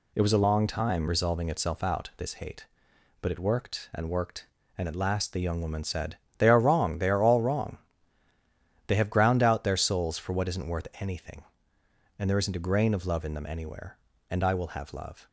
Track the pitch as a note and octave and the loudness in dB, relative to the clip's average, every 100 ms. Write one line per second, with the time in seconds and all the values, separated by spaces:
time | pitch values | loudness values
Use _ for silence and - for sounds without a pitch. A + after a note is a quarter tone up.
0 | _ - G2+ G#2+ G2+ G#2 G#2+ - A2+ F2 | _ 0 2 4 4 2 0 -2 -2 0
1 | D#2+ E2+ F2 E2+ E2 D#2 E2+ D#2+ F#2 E2+ | 0 0 -2 -2 -4 -4 -4 -2 -2 -2
2 | - - - - D#2+ - - _ _ _ | -6 -10 -10 -8 -12 -12 -20 _ _ _
3 | _ _ F2+ D#2+ F#2 A#2+ - - - - | _ _ -4 -2 0 -2 -4 -12 -10 -8
4 | E2 F2+ F2+ - - _ _ - F2 E2 | -4 -2 -4 -10 -18 _ _ -6 -6 -2
5 | F#2+ G#2 - F#2 F2+ E2+ E2 D#2 D#2 D#2+ | -2 -2 -4 -4 -2 -2 -4 -4 -4 -6
6 | D#2 - _ _ A2 A#2+ A#2+ E3 G2 D#2 | -6 -10 _ _ 6 8 6 4 2 0
7 | F#2 G2 A2+ A#2+ A#2 C#3+ - - _ _ | 2 4 4 4 2 -2 -6 -10 _ _
8 | _ _ _ _ _ _ _ _ - G2+ | _ _ _ _ _ _ _ _ -2 0
9 | G#2+ G#2+ A2 B2 A#2 A2+ G2+ F#2+ - F#2+ | 2 4 4 6 4 4 0 0 0 0
10 | E2 D#2 - F#2 F#2 F2+ D2 E2 - - | -2 -4 -4 -2 -2 -4 -4 -6 -6 -8
11 | G2 F2+ - - - _ _ _ _ _ | -8 -8 -12 -18 -20 _ _ _ _ _
12 | _ - G2 G2 G2 F2+ F2+ G2 A2 G2+ | _ -4 0 2 0 -4 0 2 2 0
13 | F#2 E2+ D#2+ D2+ D2+ D#2+ D#2+ - F2+ - | 0 -2 -2 -6 -6 -8 -8 -10 -14 -18
14 | _ _ _ F#2 F#2 F#2+ E2+ - C#2+ C#2 | _ _ _ 0 0 0 -4 -8 -10 -10
15 | - - - | -12 -14 -20